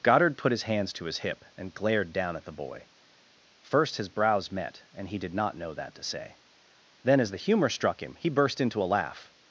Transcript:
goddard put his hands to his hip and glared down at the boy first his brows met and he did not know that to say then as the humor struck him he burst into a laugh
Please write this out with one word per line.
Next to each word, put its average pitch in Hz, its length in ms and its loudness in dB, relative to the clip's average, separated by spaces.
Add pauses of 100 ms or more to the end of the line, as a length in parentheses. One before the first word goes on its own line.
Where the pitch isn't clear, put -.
goddard 143 340 6
put 131 140 2
his 113 120 -2
hands 104 300 -2
to - 120 -12
his 80 140 -6
hip - 260 -6 (100)
and 92 180 -12
glared 101 380 0
down 87 240 -2
at 76 100 -10
the 120 60 -12
boy 65 340 -10 (760)
first 147 360 0
his 101 120 -6
brows 107 420 2
met 87 320 -8 (100)
and 95 160 -12
he 104 80 -6
did 90 160 -6
not 104 220 -2
know 82 180 -8
that 71 220 -12
to - 80 -14
say - 340 -10 (680)
then 135 160 6
as 110 120 2
the 95 60 -6
humor 190 320 2
struck - 320 0
him - 180 -10
he 170 100 -2
burst 139 320 2
into 107 200 2
a 95 40 2
laugh 90 460 -2 (180)